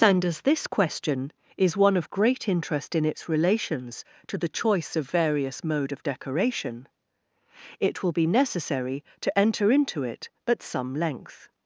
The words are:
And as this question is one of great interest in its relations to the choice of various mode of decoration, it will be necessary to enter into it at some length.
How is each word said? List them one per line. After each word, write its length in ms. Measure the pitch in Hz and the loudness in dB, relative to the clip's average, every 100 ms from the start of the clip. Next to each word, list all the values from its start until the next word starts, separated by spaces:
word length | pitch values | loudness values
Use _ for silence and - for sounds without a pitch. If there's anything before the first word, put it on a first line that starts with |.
And 220 | 214 185 | 6 6
as 160 | 175 160 | 2 0
this 240 | 269 311 | 0 0
question 640 | - - 185 - - 131 139 _ _ - | -2 0 0 0 -4 -2 -4 _ _ 0
is 200 | 185 196 | 0 4
one 180 | 196 | 4
of 140 | 190 - | 4 -2
great 400 | - 220 254 - | 0 2 2 0
interest 460 | 180 - 147 - | -2 0 -4 -2
in 100 | 165 | 0
its 240 | 156 - - | 0 -2 -2
relations 760 | 156 170 220 - 131 123 - - - | 0 2 0 -2 -6 -6 -14 -18 -20
to 120 | - 180 | -10 -4
the 120 | - | -4
choice 460 | - 226 190 - | -2 0 0 0
of 120 | 165 135 | -4 0
various 560 | 175 160 147 135 - | 0 2 0 -2 -4
mode 280 | 160 151 139 | -4 -2 -2
of 100 | 139 | -4
decoration, 880 | 143 127 139 139 247 - 135 117 131 _ _ _ _ _ _ - - - | -6 -6 -4 -2 -2 -2 -8 -10 -16 _ _ _ _ _ _ -20 -20 -2
it 220 | 196 - | -2 0
will 100 | 180 | -2
be 140 | 165 | 2
necessary 760 | 160 220 269 170 - 135 127 139 _ _ | 2 4 2 -2 -4 -4 -2 -6 _ _
to 180 | - - | 0 2
enter 340 | 214 - 208 | 2 4 4
into 300 | 285 277 156 | 4 2 -2
it 280 | 123 113 - _ - | -4 -6 -14 _ -2
at 160 | 240 | -2
some 320 | - 139 127 | -2 -4 -4
length. 540 | 135 165 131 - - - _ | -2 -2 -4 -12 -20 -20 _